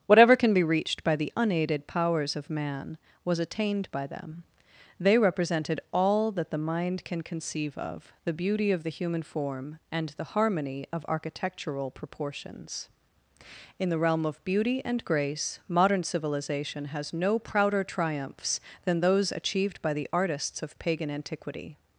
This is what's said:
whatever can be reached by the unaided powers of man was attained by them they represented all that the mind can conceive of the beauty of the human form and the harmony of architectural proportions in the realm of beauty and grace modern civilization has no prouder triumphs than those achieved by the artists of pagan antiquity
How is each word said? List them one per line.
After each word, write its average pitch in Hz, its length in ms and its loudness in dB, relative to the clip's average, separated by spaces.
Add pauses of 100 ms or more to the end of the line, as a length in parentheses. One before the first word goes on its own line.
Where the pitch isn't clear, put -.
whatever 226 280 12
can 233 180 4
be 185 100 6
reached 160 400 0
by 156 120 4
the 151 220 -2
unaided 160 500 0
powers 170 480 0
of 147 140 -8
man 147 480 -4 (260)
was 170 160 0
attained 202 520 -2
by 139 160 -4
them 160 360 -10 (560)
they 196 180 6
represented 170 640 2 (120)
all 208 400 2
that 180 200 -4
the 156 60 -2
mind 170 460 -2
can 170 180 -6
conceive 156 560 -6
of - 340 -8 (120)
the 170 100 -2
beauty 202 400 0
of 165 120 0
the 165 60 -2
human 170 320 -2
form 143 560 -6 (120)
and 160 200 -4
the - 260 -8
harmony 151 560 0
of 165 160 -6
architectural 156 840 -4
proportions - 1000 -10 (880)
in 185 120 0
the 165 80 0
realm 160 280 2
of 156 200 -4
beauty 214 400 0
and 240 180 -2
grace 147 640 -2
modern 180 360 4
civilization 147 840 -4
has 147 260 -6
no 190 260 0
prouder 202 460 0
triumphs 156 760 -4 (240)
than 170 160 2
those 190 300 4
achieved - 500 -2
by 156 100 0
the 147 220 -2
artists 170 480 -2
of - 160 -10
pagan 165 320 -2
antiquity 147 680 -8 (220)